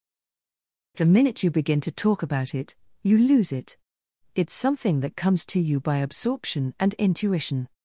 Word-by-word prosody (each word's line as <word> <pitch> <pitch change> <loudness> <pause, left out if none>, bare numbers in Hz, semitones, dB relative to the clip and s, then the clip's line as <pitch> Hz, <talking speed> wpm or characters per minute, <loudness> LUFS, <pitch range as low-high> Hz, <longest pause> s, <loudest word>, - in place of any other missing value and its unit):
The 170 - -1
minute 220 +6 +4
you 180 - +4
begin 150 -1 0
to 165 - -5
talk 210 +2 0
about 135 -4 -3
it, 135 0 -7 0.3
you 210 +2 +4
lose 240 - +4
it. 130 -1 -8 0.6
It's 180 -4 -1
something 250 - 0
that 140 - -5
comes 185 -1 0
to 185 - 0
you 150 -4 0
by 145 +1 -2
absorption 140 - -2
and 195 +1 +1
intuition." 180 -10 -1
170 Hz, 160 wpm, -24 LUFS, 140-210 Hz, 0.6 s, minute